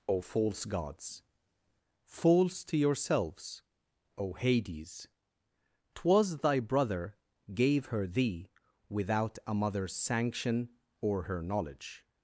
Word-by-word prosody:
O 95 - +1
false 110 +2 -1
gods! - - -7 0.8
false 180 +2 +4
to 160 - -2
yourselves! 145 -2 0 0.5
O 95 -2 -4
Hades, 95 -9 -1 0.9
'twas 185 -1 +4
thy 145 -2 +3
brother 105 -6 -1 0.4
gave 135 +4 +3
her 110 -5 -2
thee 95 -2 -1 0.4
Without 110 +2 -1
a 110 - -2
mother's 100 -3 -2
sanction 120 0 -1 0.3
or 100 -4 0
her 90 -1 -5
knowledge! 85 -6 -6
110 Hz, 105 wpm, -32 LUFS, 95-130 Hz, 0.9 s, false